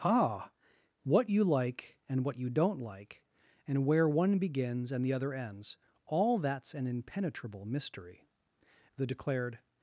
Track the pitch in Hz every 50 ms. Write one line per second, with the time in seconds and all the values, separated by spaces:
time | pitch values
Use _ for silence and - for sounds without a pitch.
0 | - 170 226 247 185 120 104 95 - - _ _ _ _ _ _ _ _ _ _
1 | _ 131 143 214 247 214 202 208 208 180 151 131 127 123 123 - - - _ _
2 | _ - 135 131 131 143 127 123 127 123 123 151 165 208 202 131 123 110 98 98
3 | 104 _ - - _ _ _ _ _ _ _ _ _ - 135 139 135 139 156 160
4 | 165 156 147 156 180 196 202 190 185 185 139 135 127 123 123 123 123 123 135 127
5 | 127 131 131 127 135 143 135 131 123 107 101 101 104 - - _ _ _ _ _
6 | _ - 156 165 202 240 247 208 151 139 139 135 _ - - 147 127 123 123 123
7 | 117 - - 196 196 156 - - - 113 101 98 101 107 127 147 139 - - 101
8 | 87 87 90 - _ _ _ _ _ _ _ _ _ _ _ _ _ _ _ -
9 | 135 120 127 - - 151 135 127 123 120 117 - _ _ _ _